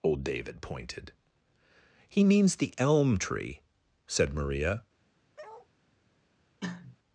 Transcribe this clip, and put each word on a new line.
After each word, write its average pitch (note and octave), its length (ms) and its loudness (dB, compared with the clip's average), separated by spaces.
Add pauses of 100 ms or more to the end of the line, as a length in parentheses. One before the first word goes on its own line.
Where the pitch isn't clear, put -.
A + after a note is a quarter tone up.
Old D2 200 0
David C2+ 380 -8
pointed. - 500 -14 (960)
"He G3+ 140 2
means G3+ 320 6
the - 240 -2
elm C3+ 400 4
tree," A1 420 -6 (460)
said D2+ 260 0
Maria. D2 500 -2 (2250)